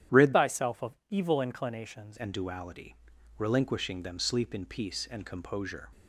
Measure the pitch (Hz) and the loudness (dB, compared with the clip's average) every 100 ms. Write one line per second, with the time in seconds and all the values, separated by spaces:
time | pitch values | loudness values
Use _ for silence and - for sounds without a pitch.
0 | - 127 143 151 143 - 123 - 120 - | 8 8 10 6 4 0 -2 -2 -10 -10
1 | _ 196 170 147 127 - 127 113 110 - | _ -4 2 2 0 -4 -6 -6 -12 -14
2 | 104 - 110 98 92 90 87 - - - | -16 -10 -6 -4 -4 -6 -10 -14 -18 -20
3 | - - - - 107 127 135 107 - 92 | -20 -20 -20 -4 2 2 2 -2 -4 -6
4 | 90 90 - 123 113 104 90 - 101 - | -8 -4 -2 0 -2 -6 -8 -6 -6 -6
5 | - 113 92 92 - 104 95 - - - | -8 -10 -10 -10 -6 -6 -6 -8 -14 -20